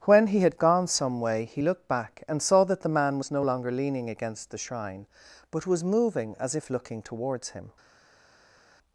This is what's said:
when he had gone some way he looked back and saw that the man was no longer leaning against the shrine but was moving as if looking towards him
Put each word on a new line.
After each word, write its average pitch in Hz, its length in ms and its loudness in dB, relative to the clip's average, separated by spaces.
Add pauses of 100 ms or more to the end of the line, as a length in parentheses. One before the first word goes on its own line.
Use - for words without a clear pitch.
when 208 200 8
he 202 140 2
had 180 180 4
gone 175 300 4
some 127 340 -2
way 113 240 -2
he 143 160 -8
looked 175 300 -2
back 120 360 -4
and 151 160 -4
saw 190 220 6
that 185 160 0
the 156 160 -2
man 143 240 2
was 135 140 -6
no 143 100 0
longer 127 320 0
leaning 131 400 -4
against 110 400 -8
the 107 80 -12
shrine 104 480 -10 (460)
but 160 160 -6
was 170 160 0
moving 185 520 0
as 131 200 -4
if - 120 -6
looking 120 320 -6
towards 123 500 -8
him 104 200 -14 (1200)